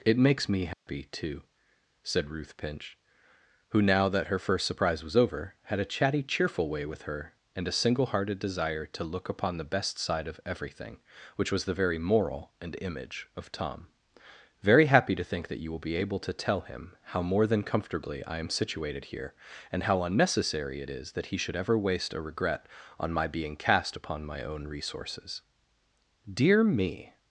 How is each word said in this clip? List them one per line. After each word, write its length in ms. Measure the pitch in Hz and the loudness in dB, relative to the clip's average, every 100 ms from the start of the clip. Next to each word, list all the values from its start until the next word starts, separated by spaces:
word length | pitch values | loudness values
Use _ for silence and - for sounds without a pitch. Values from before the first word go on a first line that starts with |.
'It 140 | - 120 | 4 6
makes 320 | 131 135 - | 6 4 0
me 160 | 98 | 0
happy 380 | 90 - - 73 69 | -2 -6 -8 -10 -8
too,' 320 | - 80 71 - _ _ _ _ _ | -8 -6 -8 -12 _ _ _ _ _
said 260 | - 90 73 | -2 -2 -2
Ruth 280 | 80 76 - | -8 -10 -8
Pinch, 400 | 76 76 - - _ _ _ _ _ _ _ | -8 -8 -12 -18 _ _ _ _ _ _ _
who 120 | 110 | 4
now 280 | 101 95 98 | 6 6 6
that 180 | 95 - | 2 0
her 120 | 95 | -2
first 260 | - 92 | 2 0
surprise 380 | - - 92 80 | 0 2 2 2
was 120 | 80 | 2
over, 400 | 113 120 73 90 _ | 4 4 0 -8 _
had 160 | - 98 | -4 -2
a 60 | |
chatty, 380 | 101 - 139 147 | -2 0 2 0
cheerful 460 | 135 - 185 - 78 | -2 0 0 0 -2
way 160 | 76 | -2
with 180 | 73 78 | -6 -8
her, 300 | - 73 80 _ _ | -8 -8 -8 _ _
and 120 | - 90 | -6 -4
a 100 | - | 2
single 300 | 117 123 127 | 4 4 2
hearted 320 | 101 101 98 | 0 -2 -2
desire 460 | 101 90 80 78 | -4 -2 -2 -4
to 180 | 76 - | -6 -8
look 260 | 82 90 - | -6 -4 -6
upon 280 | - 95 85 | -4 -4 -4
the 60 | |
best 360 | 73 95 - - | -4 -4 -4 -6
side 280 | - 80 80 | -4 -2 -4
of 120 | 80 | -10
everything, 520 | - 78 71 - 55 - _ - - | -10 -8 -8 -10 -14 -14 _ -20 -14
which 160 | - 98 | -4 0
was 140 | 95 | 0
the 80 | - | 0
very 260 | 92 92 82 | 0 2 2
moral 520 | 85 110 87 - - _ | 4 4 4 -4 -10 _
and 160 | 85 - | -10 -6
image 480 | 92 71 64 - - | -6 -6 -10 -12 -12
of 160 | - - | -14 -12
Tom; 380 | - 78 - 90 _ _ - - - - _ | -6 -6 -6 -16 _ _ -20 -20 -20 -20 _
'very 240 | - 127 156 | 8 8 10
happy 260 | 135 - | 8 6
to 100 | 92 | -2
think 260 | 87 92 - | -2 -6 -4
that 100 | 64 | -8
you 120 | 80 | -6
will 80 | 80 | -6
be 160 | 78 | -4
able 240 | 85 101 98 | -2 -2 -2
to 140 | - | -4
tell 280 | - - 95 | -4 0 -2
him 360 | - 62 62 _ - | -4 -12 -14 _ -6
how 80 | 90 | -2
more 240 | 87 98 | 2 4
than 160 | 110 110 | 4 2
comfortably 640 | 101 107 - 85 73 69 | 2 -2 -2 -6 -4 -8
I 140 | - 80 | -6 -6
am 100 | 82 | -4
situated 560 | - 85 82 76 69 | -2 -2 -2 -4 -6
here, 300 | - 67 65 _ - - - | -8 -10 -10 _ -20 -20 -6
and 120 | 92 | -4
how 180 | 98 95 | 2 0
unnecessary 800 | 87 98 180 - - 78 69 69 | 2 2 2 2 0 -2 -4 -8
it 80 | 67 | -8
is 220 | 67 - | -10 -8
that 160 | - - | -8 -6
he 100 | 87 | -6
should 180 | - | -4
ever 220 | 85 92 113 | -4 0 2
waste 380 | 98 92 - | 2 0 -2
a 60 | - | -6
regret 440 | 78 78 87 - - - - - | -8 -4 -2 -2 -8 -20 -20 -6
on 140 | 82 | -2
my 140 | 82 80 | 0 -2
being 280 | 76 76 | -2 -6
cast 400 | 76 - 98 - | -2 4 4 2
upon 300 | - - 78 | -10 -8 -8
my 160 | 76 71 | -6 -8
own 260 | 69 76 73 | -6 -6 -8
resources. 760 | 71 - - - - - - _ _ _ _ _ _ _ _ 104 | -8 -8 -8 -10 -12 -12 -14 _ _ _ _ _ _ _ _ -12
Dear 360 | 95 151 208 | 2 6 6
me! 500 | 226 123 92 82 - _ _ | 6 4 2 -2 -14 _ _